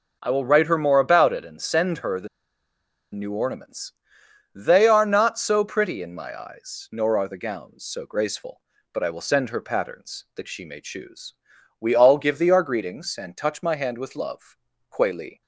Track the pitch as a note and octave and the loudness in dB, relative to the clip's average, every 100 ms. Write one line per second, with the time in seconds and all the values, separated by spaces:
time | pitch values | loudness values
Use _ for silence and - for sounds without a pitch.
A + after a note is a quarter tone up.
0 | _ _ - C3+ B2+ D3 D#3 D#3+ D3 C#3 | _ _ -4 -2 4 4 4 0 4 4
1 | B2+ E3+ C#3 F2+ D#2+ D#2 - D#3+ F#3 E3+ | 6 6 6 2 -8 -12 -2 0 0 -2
2 | A2 F#2 F#2 _ _ _ _ _ _ _ | -4 -4 -6 _ _ _ _ _ _ _
3 | _ G2+ G#2 G#2 B2+ A#2 - - - _ | _ -10 -6 -4 -4 -6 -14 -16 -16 _
4 | _ _ _ _ _ G2 A2 F3+ A3+ G#3+ | _ _ _ _ _ -8 4 6 8 6
5 | G#3+ G3+ A3+ A3+ - G#3+ G#3 - G3+ A2 | 4 2 2 -2 0 0 0 -2 -2 -4
6 | E2+ F2 C2+ G#1 - - - - - A2+ | -8 -10 -12 -12 -14 -16 -16 -16 -14 -4
7 | A2 G#2+ G2 F#2+ A2 F#2 B1+ _ - - | 0 0 -2 -6 -8 -8 -12 _ -12 -10
8 | - G#2 G#2+ - - - _ _ _ - | -6 -2 -2 -4 -12 -18 _ _ _ -4
9 | F2 E2+ - C#3 A#2+ A2+ - A2 F2+ - | -4 -4 -2 0 0 -8 -4 -4 -4 -12
10 | - - _ - - - E2 D2 - G2 | -16 -18 _ -14 -12 -14 -14 -14 -12 -14
11 | - - - _ _ _ _ _ A2+ A#2 | -14 -18 -20 _ _ _ _ _ 0 8
12 | B2 C#3+ D3 C#3 F3 F#3 D#3 A#2+ F2+ A2+ | 8 8 0 0 4 4 2 -4 -4 -10
13 | - - F#2 - D3+ - E3+ D3+ C3 A#2+ | -10 -10 -12 -6 -6 -4 -4 -2 -4 -6
14 | C3 D3 D3 - _ _ _ _ _ - | -10 -8 -8 -8 _ _ _ _ _ 0
15 | G#2+ F2 D#2 - | 0 0 -12 -16